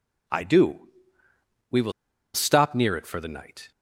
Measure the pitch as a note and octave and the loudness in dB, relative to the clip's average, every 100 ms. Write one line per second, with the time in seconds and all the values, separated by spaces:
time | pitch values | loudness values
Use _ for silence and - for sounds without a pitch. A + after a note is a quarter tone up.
0 | _ _ _ D#2+ F2 E3+ G#2+ - - _ | _ _ _ -8 2 4 4 0 -20 _
1 | _ _ _ _ _ _ _ B2 A2 - | _ _ _ _ _ _ _ -4 -4 -10
2 | _ _ _ - - D3 D3 B2 A#2 D#2+ | _ _ _ -6 2 2 2 0 -2 -2
3 | - F2+ D#2+ C#2+ - - - _ | -8 -10 -10 -14 -16 -20 -20 _